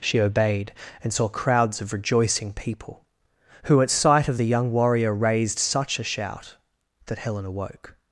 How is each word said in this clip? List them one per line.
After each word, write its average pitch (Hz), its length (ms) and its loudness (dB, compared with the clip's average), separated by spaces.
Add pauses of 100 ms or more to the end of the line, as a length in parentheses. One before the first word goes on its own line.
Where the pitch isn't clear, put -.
She - 160 0
obeyed, 104 540 2 (300)
and 113 100 -4
saw 113 160 0
crowds 120 500 2
of 104 140 -8
rejoicing 110 600 0
people, - 520 -12 (600)
who 139 180 6
at 127 80 0
sight 147 400 4
of 120 100 -2
the 117 80 2
young 120 260 2
warrior 117 400 2
raised 113 460 0
such - 400 -2
a 117 60 -6
shout, - 520 -8 (500)
that - 120 -6
Helen 104 280 -6
awoke. 95 500 -10 (160)